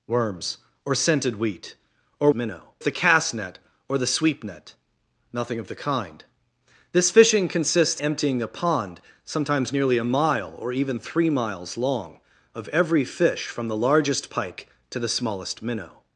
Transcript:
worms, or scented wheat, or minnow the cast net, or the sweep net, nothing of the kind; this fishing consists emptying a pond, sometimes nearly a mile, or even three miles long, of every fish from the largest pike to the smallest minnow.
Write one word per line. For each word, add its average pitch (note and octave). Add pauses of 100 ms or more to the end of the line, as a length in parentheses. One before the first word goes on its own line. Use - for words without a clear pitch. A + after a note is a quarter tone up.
worms, A2 (280)
or C#3
scented C3+
wheat, - (440)
or D3
minnow A2
the C#3+
cast E3
net, F#2+ (280)
or C3+
the B2+
sweep -
net, F2 (580)
nothing A#2+
of G2+
the G#2+
kind; G#2 (680)
this F3
fishing G#3+
consists D#3+
emptying C#3
a A2
pond, A#2 (240)
sometimes C#3
nearly C3+
a A#2
mile, B2
or A#2+
even C3
three E3
miles G#2
long, A#2 (360)
of A2+
every D#3
fish C3
from A#2
the A2
largest C#3
pike G#2+ (220)
to B2+
the A#2
smallest G#2
minnow. A2 (120)